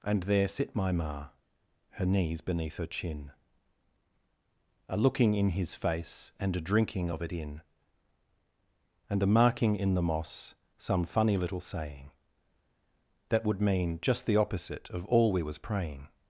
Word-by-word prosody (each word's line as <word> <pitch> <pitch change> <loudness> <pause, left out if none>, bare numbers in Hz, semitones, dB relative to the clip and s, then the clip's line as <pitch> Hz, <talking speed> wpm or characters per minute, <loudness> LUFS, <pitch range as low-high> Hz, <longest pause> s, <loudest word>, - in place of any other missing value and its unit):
And 105 -2 0
there 100 0 +3
sit 100 - -2
my 95 -4 0
Ma, 75 -4 -3 0.6
her - - -4
knees 85 -4 +1
beneath 80 -2 -4
her - - -4
chin, 75 -4 -6 1.5
A 95 - -4
looking 120 -1 +4
in 100 -1 +2
his 90 -1 -1
face 85 0 -2
and 95 -2 -1
a 90 - -2
drinking 95 -1 +1
of 85 -1 -5
it 85 - -5
in, 75 -2 -7 1.5
And 100 -1 0
a - - +4
marking 115 0 +5
in 95 -1 +1
the 90 - +1
moss 80 -1 -2 0.2
some 90 -3 0
funny 110 0 +2
little 90 0 -3
saying 75 -6 -6 1.2
That 110 0 +2
would 105 -1 0
mean 90 -5 +1
just 125 0 +2
the 105 - +3
opposite 105 -5 -1
of 90 +1 -6
all 115 -2 +5
we 90 -2 +1
was 75 -1 -6
praying! 80 -10 -5
95 Hz, 155 wpm, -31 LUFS, 80-105 Hz, 1.5 s, marking